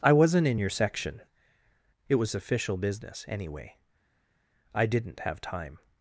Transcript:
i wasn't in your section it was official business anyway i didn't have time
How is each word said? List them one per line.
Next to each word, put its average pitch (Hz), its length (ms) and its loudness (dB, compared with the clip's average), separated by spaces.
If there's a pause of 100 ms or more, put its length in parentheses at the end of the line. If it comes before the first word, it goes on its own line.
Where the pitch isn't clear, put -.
i 143 100 8
wasn't 165 340 6
in 117 120 2
your 101 120 0
section - 540 -2 (880)
it 135 60 4
was 110 180 0
official 104 420 -4
business 101 520 -6
anyway 78 500 -10 (960)
i 110 120 2
didn't 117 340 -2
have 80 200 -6
time 78 400 -10 (200)